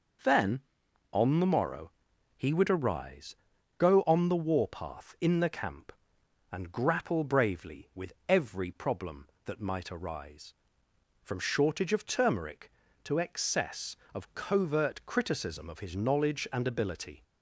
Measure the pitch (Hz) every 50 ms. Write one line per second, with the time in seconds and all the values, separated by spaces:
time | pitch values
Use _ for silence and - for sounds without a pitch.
0 | _ _ _ _ - 262 269 240 110 98 113 135 _ _ _ _ _ _ _ _
1 | _ _ - 95 113 131 147 165 180 185 175 127 92 67 65 73 80 - _ _
2 | _ _ _ _ _ _ _ _ - 135 156 170 190 190 190 170 135 113 87 69
3 | 65 67 67 71 - - - _ _ _ _ _ _ _ _ _ 175 180 196 196
4 | - 170 165 170 175 175 180 175 160 160 160 139 107 - - - - 71 - -
5 | - - - _ 170 170 175 170 175 160 - - - 90 71 76 - - - _
6 | _ _ _ _ _ _ _ _ _ _ - 92 92 87 - 117 123 156 165 170
7 | - - 170 160 151 131 139 135 120 104 92 82 - 80 73 67 - _ _ 92
8 | 95 - - _ _ - 190 190 143 107 95 95 92 90 - _ - 147 120 90
9 | 92 85 76 69 69 _ _ _ _ - 92 - 107 95 95 92 85 - 92 82
10 | 87 85 80 76 71 76 73 73 - - _ _ _ _ _ _ _ _ _ _
11 | _ _ _ _ _ - 101 90 - - - - 143 156 151 - 190 165 214 208
12 | - - - - 254 233 143 92 80 76 76 _ - - _ _ _ _ _ _
13 | _ - 143 160 175 - _ - - - - 160 113 - - - - - - _
14 | - - - 101 92 _ _ - - - 202 202 190 156 143 151 151 135 - -
15 | _ - - 247 240 - 156 - - 87 78 - 76 82 80 - 104 87 82 98
16 | 107 131 139 147 151 151 151 143 - - - 123 123 127 120 117 107 95 82 -
17 | - 76 76 - _ _ _ _